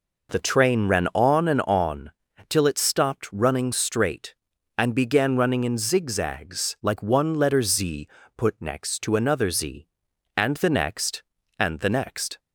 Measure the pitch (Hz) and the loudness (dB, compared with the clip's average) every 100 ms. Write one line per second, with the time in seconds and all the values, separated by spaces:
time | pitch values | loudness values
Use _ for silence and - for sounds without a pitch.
0 | _ _ _ 92 - 135 131 120 101 92 | _ _ _ -4 0 2 4 2 2 2
1 | 87 - 123 151 165 135 - 98 82 73 | 2 2 4 4 2 0 2 0 0 -4
2 | 67 _ _ _ - 156 143 - - - | -14 _ _ _ -2 2 2 0 -2 0
3 | 139 - - 101 120 131 127 120 - 120 | -2 -4 -10 0 2 2 -2 -2 -2 0
4 | 95 - - _ _ _ _ - 120 117 | 0 -2 -14 _ _ _ _ -2 0 0
5 | 120 143 135 127 123 127 120 120 110 185 | 2 2 4 2 2 0 0 -2 0 0
6 | 151 104 78 69 76 - - - 104 104 | 0 -4 -4 -6 -12 -8 -6 -4 -4 -2
7 | 104 127 160 156 143 135 107 101 92 76 | 2 2 2 0 2 2 0 -2 -2 -6
8 | 73 - - - 110 - 80 69 - - | -12 -20 -20 -2 -2 -2 -10 -8 -8 -8
9 | - 107 123 147 101 80 76 69 - _ | -2 0 2 0 0 -2 -6 -10 -20 _
10 | _ _ _ - 113 143 180 127 76 - | _ _ _ -2 0 0 2 2 0 -4
11 | - - _ _ _ - 95 78 101 123 | -8 -8 _ _ _ -4 -2 0 0 0
12 | - - - - _ | -4 -8 -10 -10 _